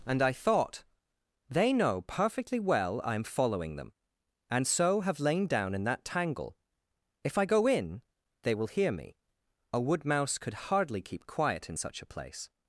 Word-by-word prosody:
And 130 +2 0
I 130 -1 +5
thought, 220 +12 +1 0.7
"They 255 - +4
know 205 - +3
perfectly 225 - -1
well 190 -4 +1
I 115 - -1
am 110 - -2
following 100 - -1
them, 70 - -12 0.6
and 125 +2 +1
so 180 +8 +4
have 190 -5 -2
lain 155 +7 +2
down 100 - 0
in 100 - -3
that 120 +4 -1
tangle. 175 -6 -3 0.7
If - - -3
I 200 - +5
go 215 +4 +4
in, 95 - +1 0.4
they 115 -3 +1
will 110 +1 -2
hear 195 - +1
me; - - -10 0.6
a 120 - +1
wood 150 +5 0
mouse 145 -1 +1
could 115 - -9
hardly 190 - +1
keep - - -12
quiet - - -1
in - - -8
such - - -5
a - - -16
place. - - -11
145 Hz, 180 wpm, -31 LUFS, -, 0.7 s, I